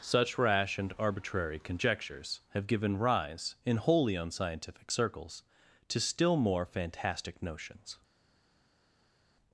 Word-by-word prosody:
Such 120 +1 +3
rash 100 -5 +4
and 95 -2 -4
arbitrary 100 -6 -2
conjectures 90 +3 -2
have 100 -1 -2
given 105 -2 +1
rise, 95 -9 +1
in 120 -2 +3
wholly 130 - +4
unscientific 85 -1 -5
circles, - - -2 0.5
to 120 - 0
still 170 +9 +3
more 95 -8 +2
fantastic 90 -1 -5
notions. - - -9
100 Hz, 105 wpm, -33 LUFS, 90-120 Hz, 0.5 s, rash